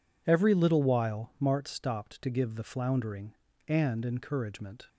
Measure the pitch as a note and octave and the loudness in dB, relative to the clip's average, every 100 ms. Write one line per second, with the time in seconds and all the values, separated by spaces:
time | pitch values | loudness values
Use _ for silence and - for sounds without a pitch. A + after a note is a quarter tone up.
0 | _ _ - E3 G#3+ F#3+ E3 D#3+ C3+ B2 | _ _ 2 4 6 6 6 4 4 2
1 | A2+ G#2+ A#2 _ C#3 C#3 C#3 - C3+ A2 | 0 -4 -10 _ 0 0 -4 -8 -6 -6
2 | - - C3+ B2 B2 A2+ G#2+ C#3 B2+ C3 | -8 -8 -4 -2 -2 -4 -8 -4 0 0
3 | A#2 G2 G#2 _ _ _ - D#3 D3 A2+ | -2 -6 -10 _ _ _ -2 0 2 -2
4 | A#2+ A#2+ - C#3+ G#2+ - G2+ A2+ - | -4 -6 -4 -4 -4 -8 -12 -12 -20